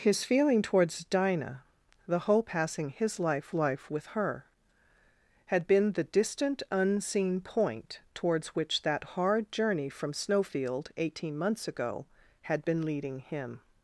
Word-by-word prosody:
His 205 -1 +4
feeling 255 -4 +5
towards 175 -4 +3
Dinah, 165 -9 0 0.4
the 175 0 0
hope 215 +2 +4
passing 160 -4 -2
his 220 +8 -2
life 160 -2 -1
life 145 -4 -1
with 150 0 -4
her, 210 -3 -2 1.0
had 180 -4 +1
been 200 +2 +6
the 170 -4 -1
distant 275 +7 +1
unseen 195 -1 +1
point 195 - -2 0.2
towards 165 -2 -1
which 160 -2 0
that 150 -2 0 0.2
hard 210 +4 +2
journey 195 -11 0
from 145 +2 -6
Snowfield 145 -8 -1
eighteen 160 -1 -4
months 210 +7 -1
ago - - -5 0.4
had 155 -2 -2
been 165 -1 0
leading 140 -3 -4
him. 130 -3 -8
175 Hz, 140 wpm, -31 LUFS, 150-200 Hz, 1.0 s, been